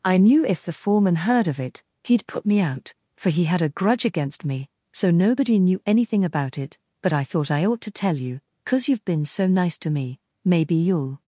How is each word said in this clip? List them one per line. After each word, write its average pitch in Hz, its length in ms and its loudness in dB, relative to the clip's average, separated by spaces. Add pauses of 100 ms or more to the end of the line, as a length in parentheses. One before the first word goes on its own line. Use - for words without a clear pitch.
I 185 140 2
knew 233 260 6
if 190 220 -2
the 170 80 -6
foreman 202 420 0
heard 208 320 0
of 139 120 -2
it, 127 240 -10 (200)
he'd 240 220 2
put - 180 -8
me 208 160 2
out, 139 360 -4 (200)
for - 140 -2
he 165 140 0
had 165 180 0
a 160 80 0
grudge 214 340 -2
against 147 400 -4
me. 135 240 -6 (240)
So 180 200 0
nobody 220 480 2
knew 185 260 2
anything 214 400 2
about 143 320 -4
it. 135 220 -10 (240)
But - 100 2
I 147 100 0
thought 151 280 -4
I 151 140 0
ought 226 160 -2
to 208 100 -10
tell 190 280 -4
you, 127 220 -8 (240)
'cause 254 240 -2
you've 269 180 -2
been 156 200 -2
so 190 220 -2
nice 185 320 0
to 156 120 -4
me. 135 300 -6 (240)
Maybe 170 300 2
you'll 160 440 -2 (180)